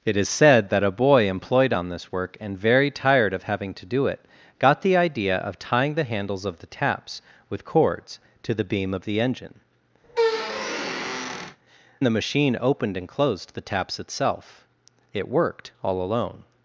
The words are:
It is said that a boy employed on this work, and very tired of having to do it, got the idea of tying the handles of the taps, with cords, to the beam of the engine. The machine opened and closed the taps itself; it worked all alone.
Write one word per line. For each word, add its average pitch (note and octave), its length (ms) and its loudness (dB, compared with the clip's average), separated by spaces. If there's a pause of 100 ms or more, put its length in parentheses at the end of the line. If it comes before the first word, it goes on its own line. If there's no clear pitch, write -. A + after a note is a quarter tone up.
It G2+ 140 0
is G2 120 0
said A#2+ 400 6
that G2 140 2
a G2+ 80 2
boy A#2+ 380 4
employed B2+ 440 2
on F2+ 160 -2
this F2 220 -10
work, F#2 280 -4
and G2+ 180 -8
very B2 320 2
tired C3 440 2
of F#2 100 -6
having G2+ 320 -4
to - 100 -18
do A#2+ 220 0
it, - 180 -4 (320)
got C#3 240 4
the F#3 160 4
idea A#2 400 0
of - 220 -6
tying C3+ 340 0
the D#3 100 0
handles G2+ 420 -4
of F#2 120 -4
the - 100 -20
taps, - 540 -6 (280)
with G2+ 160 -8
cords, - 540 0 (240)
to A2+ 120 -2
the G#2+ 80 -2
beam F#2+ 300 -2
of F#2 120 -6
the G#2 140 -2
engine. A#2 360 -4 (2500)
The B2 60 4
machine A#2+ 500 2
opened B2 360 0
and F2+ 120 -8
closed C3 460 -2
the G#2 80 -10
taps - 380 -4
itself; - 640 -6 (480)
it G2+ 160 -4
worked B2 440 -4 (120)
all F#2+ 160 0
alone. F#2 440 -4 (200)